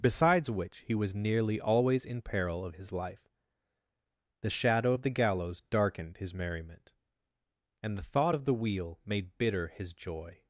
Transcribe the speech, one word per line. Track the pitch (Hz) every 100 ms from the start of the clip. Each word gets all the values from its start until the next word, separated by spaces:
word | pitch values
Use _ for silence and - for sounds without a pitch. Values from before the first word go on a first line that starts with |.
Besides | 123 - 160 180 139
which | 101 87 -
he | -
was | 110 101
nearly | 98 104 113 110 107
always | - 113 127 127
in | - 120
peril | - 101 90 85
of | 92
his | 80 95
life; | 92 92 120 _ _ _ _ _ _ _ _ _ _ _ _
the | 110
shadow | - 123 113 123
of | 127
the | 135
gallows | 123 113 95 87 87
darkened | _ 110 101 - 82 90
his | 92
merriment, | 92 87 85 82 82 _ _ _ _ _ _ _ _ _ _
and | 110 101
the | -
thought | 139 160
of | 151 135
the |
wheel | 120 113 98 85 82 -
made | 104 92 _
bitter | 117 98 85
his | - 90
joy. | 85 - 80 85 -